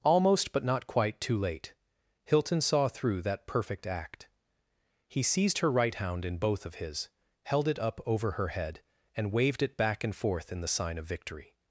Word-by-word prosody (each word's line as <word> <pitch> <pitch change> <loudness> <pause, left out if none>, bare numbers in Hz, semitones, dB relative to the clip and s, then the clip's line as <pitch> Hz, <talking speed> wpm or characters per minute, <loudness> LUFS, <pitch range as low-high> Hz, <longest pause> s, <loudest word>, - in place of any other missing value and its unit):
Almost 180 +5 +6
but 140 - 0
not 125 0 0
quite 110 -2 +1
too 115 0 +1
late 95 -6 -4 0.5
Hilton 150 +2 +3
saw 145 -2 +5
through 115 -6 -2
that 100 +1 -3
perfect - - -3
act. - - -7 0.8
He 135 - -2
seized 190 - +4
her 165 - +3
right 120 -2 +3
hound 90 -3 -4
in 90 -1 -4
both 105 +1 0
of 85 - -10
his, 75 -3 -5 0.3
held 145 +2 +1
it 155 - +2
up 115 0 -3
over 110 -2 0
her - - -2
head, - - -6 0.3
and 105 -2 -2
waved 125 +4 +3
it 140 - 0
back 110 0 +1
and 110 -4 -2
forth 95 -7 -3
in 90 -1 -6
the 85 - -6
sign 85 -1 0
of 80 - -8
victory. 85 +1 -9
115 Hz, 195 wpm, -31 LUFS, 95-140 Hz, 0.8 s, Almost